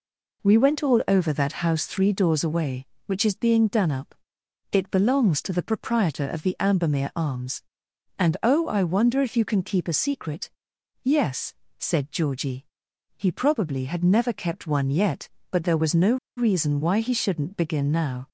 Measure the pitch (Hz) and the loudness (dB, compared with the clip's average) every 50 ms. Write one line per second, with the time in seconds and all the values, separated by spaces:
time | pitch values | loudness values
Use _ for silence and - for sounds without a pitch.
0 | _ _ _ _ _ _ _ _ - 202 208 226 240 277 302 - 302 269 254 220 | _ _ _ _ _ _ _ _ 2 4 4 6 6 4 2 0 0 2 2 2
1 | - - 196 190 165 165 143 135 139 151 - - 170 170 160 160 - - - - | 2 2 2 2 2 0 0 0 -2 -2 -2 -2 0 0 0 0 -2 -6 -2 0
2 | 190 202 196 - 190 170 160 151 - 156 156 170 160 139 127 127 135 _ - _ | 0 0 2 2 2 2 2 0 0 -2 -2 -2 -2 -2 -4 -6 -10 _ -20 _
3 | _ - 196 185 - 214 196 _ - 233 226 226 226 208 - 220 190 160 139 131 | _ -6 -4 0 0 -2 -2 _ 0 2 4 4 2 2 2 0 0 2 0 -2
4 | - _ - _ _ _ _ _ _ _ _ _ _ _ - 196 190 _ - 185 | -6 _ -20 _ _ _ _ _ _ _ _ _ _ _ -2 -2 0 _ 0 2
5 | 196 233 269 277 254 196 156 - - - 170 175 - - 226 - - - 233 233 | 2 4 2 2 2 2 2 0 -2 -4 -4 -4 -2 -4 -6 -6 -4 -2 0 2
6 | 208 160 - - 143 127 - 160 - 185 185 - 190 202 196 175 170 151 143 139 | 2 0 0 -2 -4 -4 -4 -2 -2 -4 -2 0 0 0 2 2 2 0 0 0
7 | 135 - _ 170 160 147 127 127 127 127 - - _ _ _ _ _ _ _ _ | -2 -2 _ -4 -2 -2 -4 -6 -8 -8 -10 -12 _ _ _ _ _ _ _ _
8 | _ _ _ - 180 165 156 - - 233 277 330 330 - - 208 185 160 170 196 | _ _ _ 0 0 0 0 2 2 2 2 2 0 0 0 0 0 0 2 2
9 | 233 240 240 269 277 240 - 233 214 - 226 190 175 - - 185 - - 156 - | 2 2 2 2 -2 0 0 -2 0 2 0 -2 0 0 -2 -2 0 0 -4 -2
10 | - - 285 _ - 160 143 - - - _ _ _ _ _ _ _ _ _ _ | -2 -4 -4 _ -4 -8 -6 -6 -10 -14 _ _ _ _ _ _ _ _ _ _
11 | _ 254 294 311 220 135 127 - - - _ _ - - _ _ - - - 147 | _ 0 2 2 2 0 -2 -6 -10 -12 _ _ -20 -20 _ _ -4 -2 -2 -2
12 | 139 - - - 160 143 135 127 - 135 127 131 _ _ _ _ _ _ _ _ | -2 -2 -4 -2 -2 -2 -2 -4 -4 -6 -6 -6 _ _ _ _ _ _ _ _
13 | _ _ _ _ - 190 - - - 285 302 254 185 147 135 135 131 131 175 170 | _ _ _ _ -2 -2 -2 0 0 0 0 0 -2 -2 -2 -4 -4 -4 -2 0
14 | 175 180 190 226 240 247 - - - 175 165 _ - 160 147 143 135 135 139 160 | 2 4 4 4 2 0 -6 -4 -4 -6 -6 _ -4 -2 -2 0 0 0 0 0
15 | 214 185 127 - - - - - - _ - 180 156 175 165 156 160 151 170 165 | 0 0 -2 -4 -10 -20 -20 -20 -14 _ -4 -2 0 0 0 0 0 2 2 2
16 | 180 208 247 262 _ _ _ 240 240 226 196 165 - 147 147 143 147 165 190 220 | 4 2 0 -2 _ _ _ -2 0 2 2 2 0 0 -2 0 0 0 0 0
17 | 220 240 247 - - 202 170 151 143 - - - 170 - 165 143 139 143 151 165 | 0 -2 -4 -2 -2 -2 -2 -2 -4 -6 -2 -4 -2 -2 0 -2 0 0 0 0
18 | 160 139 127 127 131 _ | -2 -2 -4 -6 -8 _